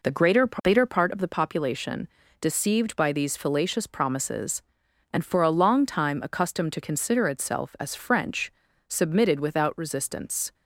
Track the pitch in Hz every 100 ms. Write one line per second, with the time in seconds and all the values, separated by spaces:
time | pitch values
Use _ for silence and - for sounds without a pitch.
0 | 127 139 170 214 254 - 185 220 254 185
1 | 180 196 180 - 160 170 139 123 - -
2 | - _ _ _ 160 - 208 214 226 -
3 | 151 143 143 - 143 143 180 - - -
4 | 135 131 - 113 98 - _ _ _ _
5 | _ 165 - 185 160 165 190 262 277 -
6 | 147 143 - - 180 - 160 156 - 151
7 | - 240 185 139 - - - - 156 -
8 | - 233 - - - _ _ _ _ -
9 | 170 175 220 143 147 156 151 - 156 139
10 | - - - - - _